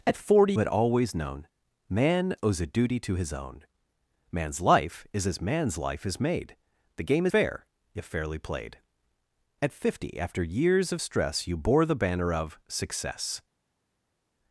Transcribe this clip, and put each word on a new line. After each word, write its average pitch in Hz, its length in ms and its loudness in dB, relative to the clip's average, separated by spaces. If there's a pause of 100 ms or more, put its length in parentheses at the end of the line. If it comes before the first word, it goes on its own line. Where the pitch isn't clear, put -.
At 240 120 2
forty 202 400 6
had 104 100 4
always 117 480 2
known 71 320 -4 (400)
Man 170 540 2
owes 101 180 2
a 85 60 0
duty 120 360 0
to 101 120 -4
His 85 180 -2
Own. 67 320 -10 (680)
Man's 78 280 -4
life 113 540 2
is 98 140 0
as 87 120 -2
man's 135 380 -2
life 71 260 -4
is 92 160 -4
made; 147 360 -2 (400)
The - 80 -8
game 165 240 2
fair, - 400 0 (260)
if - 120 -10
fairly 78 340 -4
played. 60 400 -8 (840)
At 143 120 0
fifty, - 480 -4
after 87 240 -2
years 170 480 2
of 175 100 -4
stress - 460 -2
You 85 100 -2
bore 135 300 4
the 156 100 0
banner 90 380 0
of 80 240 -4 (100)
Success. - 720 -6 (1120)